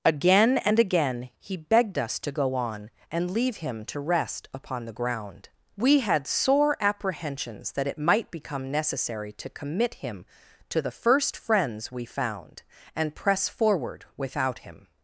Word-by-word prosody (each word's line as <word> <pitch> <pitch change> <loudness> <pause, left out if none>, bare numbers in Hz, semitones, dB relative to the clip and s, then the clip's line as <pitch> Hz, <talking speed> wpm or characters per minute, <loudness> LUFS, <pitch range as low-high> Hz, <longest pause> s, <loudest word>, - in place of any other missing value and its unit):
Again 190 - +6
and 215 +1 +3
again 145 - +2
he 190 - -7
begged 195 +2 +3
us 125 -3 -1
to 145 - -4
go 135 -2 0
on, 110 -4 -4 0.2
and 170 +2 -1
leave 230 +4 0
him 115 -9 -6
to 145 - -6
rest 170 +4 -1
upon 130 -2 -7
the 115 - -9
ground. 110 -5 -5 0.3
We 270 +7 +6
had 170 - +1
sore 290 +2 +3
apprehensions 165 - -2
that 140 0 -2
it 140 - -5
might 175 +9 +3
become 140 -5 -7
necessary 115 -8 -1
to 135 +6 -9
commit 165 - -2
him - - -8 0.5
to - - +1
the - - -4
first 265 +4 +3
friends 130 - 0
we 125 -1 -6
found, 105 -8 -5 0.3
and 155 -1 -1
press 200 0 +2
forward 205 - 0
without 130 -2 -2
him. - - -18
150 Hz, 160 wpm, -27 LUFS, 125-205 Hz, 0.5 s, Again